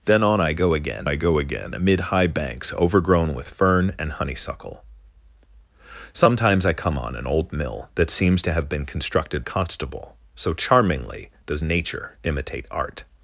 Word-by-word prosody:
Then 110 0 +5
on 105 -1 +4
I 75 -3 +1
go 90 +1 +2
again 75 -2 -4
I 70 - -1
go 80 0 +1
again 70 -1 -5
amid 95 0 +2
high 90 0 +2
banks 75 -6 -4
overgrown 85 -3 +2
with - - -10
fern 95 0 +2
and 75 0 -6
honeysuckle. - - -5 1.3
Sometimes 110 -5 +4
I 95 - +3
come 90 -6 -3
on 65 -1 -7
an - - -9
old 80 0 -2
mill - - -7
that - - +4
seems 90 -1 +5
to 90 - -1
have 75 -3 -2
been 75 -1 -4
constructed 65 - -2
Constable, - - -3 0.2
so - - 0
charmingly - - +2 0.2
does 75 - -4
Nature 85 +1 -2
imitate 75 -6 -5
Art. - - -6
85 Hz, 165 wpm, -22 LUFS, 75-95 Hz, 1.3 s, Then